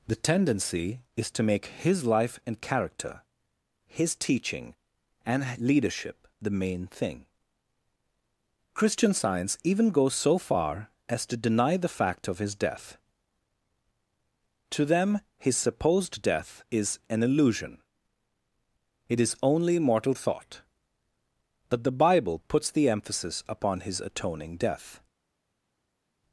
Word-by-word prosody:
The 110 - -1
tendency 110 - +1
is 115 -1 -3
to 120 - -1
make 105 -2 +1
His 180 +2 0
life 115 +1 +2
and 115 -4 -7
character, - - -4 0.6
His 165 +1 -1
teaching - - -2 0.5
and 130 +4 0
leadership, 140 +5 0
the 105 - -3
main 95 -2 -3
thing. - - -7 1.5
Christian 220 0 +3
Science 95 - 0
even 210 +7 +4
goes 135 - +3
so 150 +4 +4
far 110 - -2 0.2
as 120 +1 -2
to 120 - -4
deny 120 +9 +3
the 175 -2 -2
fact 90 +3 -2
of 95 -3 -4
His 100 -1 -3
death. - - -5 1.7
To 150 - +1
them 185 +6 +3 0.2
His 130 -3 +1
supposed 170 - +1
death - - -2
is 105 -4 0
"an 110 0 -1
illusion," 130 -1 +2 1.3
it 120 0 -1
is 115 -1 +3
"only 170 +5 +4
mortal 130 -4 +3
thought," - - -5 1.1
but 120 -1 -1
the 135 - +2
Bible 155 - +4
puts 150 0 +1
the 150 -2 +4
emphasis 105 -2 -2
upon 95 -2 -2
His 95 -1 -4
atoning 80 +1 -7
death. - - -4
120 Hz, 120 wpm, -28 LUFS, 105-160 Hz, 1.7 s, even